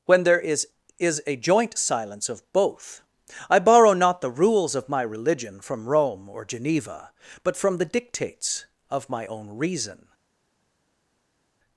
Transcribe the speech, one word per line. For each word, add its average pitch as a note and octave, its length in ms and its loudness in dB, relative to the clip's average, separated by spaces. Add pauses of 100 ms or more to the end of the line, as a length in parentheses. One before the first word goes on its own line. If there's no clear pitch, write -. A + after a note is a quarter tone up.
When F3+ 180 4
there F3 160 4
is D3+ 280 -4 (300)
is D#3+ 280 -2
a C#3+ 100 -4
joint G3 440 0
silence G#2+ 520 -6
of A2 120 -10 (120)
both, - 480 -2 (480)
I D3 100 6
borrow A3 340 8
not F3+ 280 2
the C3 80 -4
rules E3 440 0
of C3 140 -4
my C3+ 140 -2
religion A2+ 580 -4
from A2+ 280 -8
Rome B2 400 0
or G#2+ 160 -14
Geneva, A#2 680 -6 (300)
but F3+ 140 -2
from F#3+ 220 -2
the E3+ 80 -2
dictates - 760 -6 (260)
of C#3 200 -6
my A#2 180 -8
own G#2+ 320 -14
reason.' C#3 500 -6 (1700)